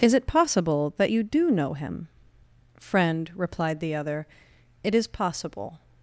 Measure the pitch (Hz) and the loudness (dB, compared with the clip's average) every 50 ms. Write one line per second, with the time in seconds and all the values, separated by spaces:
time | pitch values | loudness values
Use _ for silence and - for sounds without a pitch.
0 | - 233 240 247 - - - 311 339 302 - 196 170 160 151 147 147 147 - - | 6 6 4 4 2 2 2 2 2 4 2 0 2 2 0 0 0 -2 0 0
1 | 202 - 220 226 220 214 - 302 339 339 240 170 147 135 147 139 156 - - - | 0 2 2 0 0 0 0 2 2 4 2 2 0 -2 -4 -6 -8 -8 -8 -10
2 | 170 - _ _ - - _ _ _ _ _ _ _ _ _ - - - - 196 | -12 -14 _ _ -20 -20 _ _ _ _ _ _ _ _ _ -20 -10 0 2 2
3 | 175 165 160 165 165 165 170 185 180 170 - - 165 160 160 156 170 160 151 151 | 2 2 0 -2 -4 -8 -6 -6 -6 -6 -2 -4 -2 -2 -2 -4 -4 -4 -4 -4
4 | 147 151 147 151 156 _ - - - _ - _ _ _ _ _ - 185 202 226 | -4 -6 -6 -8 -8 _ -20 -20 -20 _ -20 _ _ _ _ _ -4 0 2 2
5 | 220 - - - 202 175 156 - - 156 - 101 101 113 165 - _ _ _ _ | 0 0 -4 -4 -4 -4 -4 -6 -10 -10 -10 -10 -12 -12 -12 -18 _ _ _ _